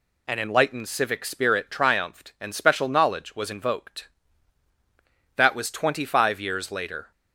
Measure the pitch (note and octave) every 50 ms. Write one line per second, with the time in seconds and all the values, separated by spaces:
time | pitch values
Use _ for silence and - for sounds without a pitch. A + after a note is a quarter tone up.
0 | _ _ _ _ _ - A#2+ A2+ A2 G#2+ G#2 B2 C#3 C#3 - A#2+ A2+ - - -
1 | C3+ A#2 A#2+ - - - - _ C3 A#2+ A2+ G2+ - _ - - C#3 C3 A#2+ G2+
2 | F2+ E2+ - - - - _ _ G#2 G#2 G#2 - - D#3 D3 - C#3 C3 C3+ D3+
3 | D#3+ B2 F#2+ E2 E2 - _ A2 A2 G#2 G#2+ G2+ F2+ B2 A2 - _ - _ -
4 | - _ _ _ _ _ _ _ _ _ _ _ _ _ _ _ _ _ _ _
5 | _ _ _ _ _ _ _ - B2+ C3 - A#2+ A2+ - - - - D#3 D3 -
6 | C#3+ - - C3 A2+ A2 G#2 F#2+ G2+ G2 F#2+ F#2+ F2+ - G2+ F#2+ F2+ E2+ F2+ D2+
7 | - _ _ _ _ _